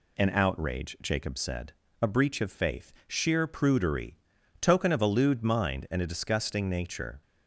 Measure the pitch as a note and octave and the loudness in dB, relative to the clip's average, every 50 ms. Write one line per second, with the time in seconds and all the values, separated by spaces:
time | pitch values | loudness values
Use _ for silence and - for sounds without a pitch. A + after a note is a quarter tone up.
0 | _ _ _ - G2+ G2 - G2+ G2 F#2+ - - D#2 C#2+ A#1+ C2 - - - _ | _ _ _ 0 2 2 4 4 2 2 2 0 -4 -2 -2 -4 -8 -10 -12 _
1 | - - D#2+ C#2 - - C2 - - - B1+ A#1+ B1 - - _ _ _ _ _ | -2 -2 -2 0 0 -4 -6 -6 -6 -6 -6 -6 -8 -12 -16 _ _ _ _ _
2 | A#2+ G#2+ G2 B2 C#3 C#3+ C#3 - A2 F#2+ - - F#2 D2+ B1 B1+ - - - - | -4 0 2 2 2 2 0 -4 -4 -4 -2 -2 -2 -2 -2 -4 -10 -16 -20 -20
3 | _ _ - - - E3+ D#3+ E3 E3 D#3 - - D3+ D3+ C3+ A#2+ F#2 D#2+ C#2+ B1+ | _ _ -6 -2 0 2 2 2 0 -2 -2 2 4 4 4 4 2 2 0 -2
4 | A#1 A#1 - _ _ _ _ _ _ _ _ - - - F3 F#3 - F3+ E3 A2 | -4 -8 -14 _ _ _ _ _ _ _ _ 0 4 4 4 4 4 0 2 2
5 | G#2+ G#2 G2+ A#2+ C3+ C#3+ C#3 A#2 A2 A2+ A2+ A#2 G2 D2 C2+ C2+ - - - F2+ | 2 4 4 4 4 4 2 0 0 0 0 2 0 -2 -4 -6 -6 -4 -2 -2
6 | F2+ E2 - - - - A2 G#2+ - - - G#2 G2 F#2+ F2+ F2+ F2 E2+ - - | -2 -2 -4 -8 -2 -2 -2 -2 -2 -2 -4 -2 -2 0 -2 -2 -4 -6 -8 -8
7 | C2 A1+ A#1 - _ _ _ _ _ | -8 -8 -10 -14 _ _ _ _ _